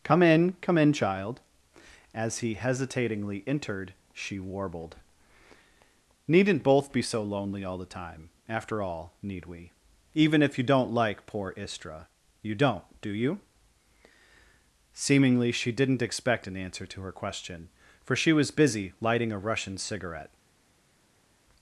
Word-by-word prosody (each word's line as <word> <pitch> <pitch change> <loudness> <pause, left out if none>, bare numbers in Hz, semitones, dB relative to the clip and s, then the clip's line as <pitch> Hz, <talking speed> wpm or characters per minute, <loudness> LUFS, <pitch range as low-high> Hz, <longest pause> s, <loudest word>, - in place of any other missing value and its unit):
"Come 165 +4 +6
in, 170 +2 +7
come 180 -3 +2
in, 150 -1 +7
child." 95 -2 -3 0.7
As 110 0 -3
he 115 -2 -3
hesitatingly 115 -4 -3
entered 105 -10 -5 0.2
she 100 - -7
warbled: 95 -4 -9 1.3
"Needn't 180 0 +6
both 140 +1 +5
be 125 -3 0
so 115 -1 -2
lonely 100 -1 -5
all 90 0 -6
the 90 - -10
time, 85 -2 -14 0.2
after 110 -1 -4
all, 90 -2 -7
need 95 -4 -9
we? 85 0 -17 0.4
Even 155 0 +6
if 145 0 +2
you 130 - 0
don't 130 -3 +3
like 115 -4 0
poor 100 -4 -7
Istra. 80 -6 -11 0.3
You 110 0 -6
don't, - - +2 0.2
do 105 - -7
you?" 130 - -2 1.5
Seemingly 125 -4 +4
she 120 - 0
didn't 130 +1 +1
expect 120 -1 -1
an 95 -1 -10
answer 95 0 -9
to 95 +2 -13
her 95 -1 -10
question, 85 -1 -9 0.4
for - - 0
she 165 - +5
was 150 -4 +4
busy 110 -12 +2
lighting 115 0 +1
a 105 - -5
Russian 100 -1 -3
cigarette. 90 -5 -8
110 Hz, 140 wpm, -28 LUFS, 95-130 Hz, 1.5 s, in